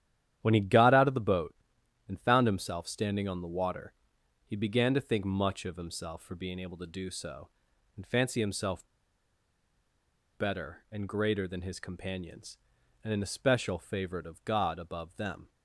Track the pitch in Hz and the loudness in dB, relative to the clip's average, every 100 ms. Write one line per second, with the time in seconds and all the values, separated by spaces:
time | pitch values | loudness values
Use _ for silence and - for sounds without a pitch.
0 | _ _ _ _ 110 107 98 113 123 135 | _ _ _ _ 4 4 6 8 10 8
1 | 139 131 107 92 78 _ _ _ _ _ | 6 2 2 2 0 _ _ _ _ _
2 | - 95 - 123 120 95 - 87 - - | -12 -4 4 6 6 2 -4 -8 -8 -4
3 | 104 101 101 90 85 87 92 - - _ | -2 0 -2 -4 -6 -2 -2 -2 -12 _
4 | _ _ _ _ _ 107 107 120 123 135 | _ _ _ _ _ -4 0 2 4 2
5 | - 110 98 95 98 95 92 87 85 - | 0 -2 0 2 0 -2 -10 -8 -10 -8
6 | 85 82 - 87 92 90 92 87 87 95 | -10 -12 -12 -8 -8 -6 -10 -10 -10 -8
7 | 92 - 85 69 - _ _ _ _ - | -8 -8 -10 -12 -16 _ _ _ _ -18
8 | 95 120 127 123 104 - 101 87 _ _ | -2 0 0 0 -2 -2 -4 -4 _ _
9 | _ _ _ _ _ _ _ _ _ _ | _ _ _ _ _ _ _ _ _ _
10 | _ _ _ _ 104 92 92 90 _ 107 | _ _ _ _ -2 -2 -8 -14 _ -8
11 | 98 104 107 101 92 90 95 90 - 90 | -4 0 0 0 -2 -6 -8 -8 -10 -10
12 | 95 92 85 - - - _ _ _ _ | -8 -8 -10 -14 -20 -20 _ _ _ _
13 | 110 107 98 - 135 123 - 90 - 101 | -2 -2 -2 0 2 2 0 -6 -4 -6
14 | 92 87 80 78 - 110 90 82 87 85 | -4 -6 -10 -12 -2 0 0 -2 -8 -10
15 | 82 - 104 76 - _ | -10 -8 -6 -6 -16 _